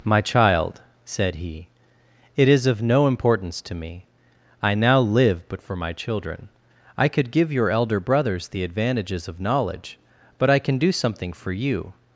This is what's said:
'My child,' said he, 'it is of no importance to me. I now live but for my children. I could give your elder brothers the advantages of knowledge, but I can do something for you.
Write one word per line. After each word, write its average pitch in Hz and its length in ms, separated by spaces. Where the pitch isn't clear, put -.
'My 107 180
child,' 95 600
said 92 300
he, 82 320
'it 135 120
is 135 180
of 117 160
no 123 260
importance 113 540
to - 140
me. 85 280
I 101 100
now 120 260
live 107 480
but - 140
for - 140
my 85 180
children. 95 560
I 139 100
could 131 240
give 156 200
your 120 180
elder 110 300
brothers 120 480
the 95 160
advantages 95 640
of 85 120
knowledge, 101 580
but 131 120
I 139 100
can 135 180
do 165 140
something 104 420
for - 180
you. 98 420